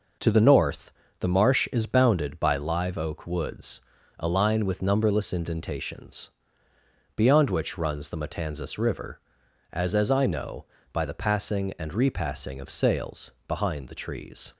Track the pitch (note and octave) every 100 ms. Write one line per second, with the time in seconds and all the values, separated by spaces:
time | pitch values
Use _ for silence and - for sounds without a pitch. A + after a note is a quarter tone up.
0 | _ _ - G#2+ A#2 C3 D2+ - - _
1 | _ _ F#2 F2+ A2 C3 - A#2+ A2 B2+
2 | B2+ F#2 D2 - D#2 C#2+ D2 E2 F2+ F2+
3 | D#2+ D#2 - F2 C#2 - - - _ _
4 | _ - E2+ F#2 G#2+ A2 G2 F2+ F#2+ G2+
5 | G#2+ G#2 - F2+ E2 E2 D#2+ C#2+ - -
6 | C#2 - - _ _ _ _ _ _ _
7 | _ - A2+ D3 C#3 F2 D#2 - D#2 D2
8 | D2 E2 D#2 - D#2 D2+ C#2 - A#2 -
9 | - - _ _ _ _ _ E2+ F2+ G#2
10 | G#2+ C3+ B2+ D2+ G#1 A#1 - _ _ E2
11 | D#2 - G#2+ G#2 - G2+ G2 - D#2 F#2
12 | C3+ - D2+ C2+ - C2+ C#2 - B2+ D#2+
13 | G1+ - - _ - D#2+ G2+ D2 C2+ -
14 | - C#2 G1+ - -